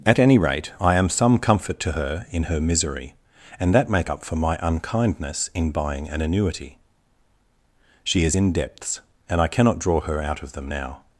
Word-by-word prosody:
At 110 +1 +5
any 130 -1 +8
rate, - - -1
I 90 0 +5
am 90 0 +3
some 120 +7 +5
comfort 110 -5 +1
to - - -1
her - - -5
in 85 -1 -2
her 80 -1 -3
misery; 80 +1 -1 0.4
and 90 0 +2
that - - +5
make - - 0
up - - -6
for 85 - -5
my 80 0 0
unkindness 85 +6 -2
in 80 -2 -2
buying 75 0 -4
an 75 +1 -5
annuity. 90 +3 -2 1.3
She 90 -4 +2
is 85 +4 +2
in 95 -1 +3
depths, 85 -1 -4 0.3
and 85 -1 +1
I 80 - +3
cannot 115 +6 +3
draw 85 -5 +1
her 75 -1 -4
out 75 +1 -5
of - - -12
them 70 -1 -11
now. 70 -2 -8
85 Hz, 195 wpm, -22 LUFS, 80-95 Hz, 1.3 s, any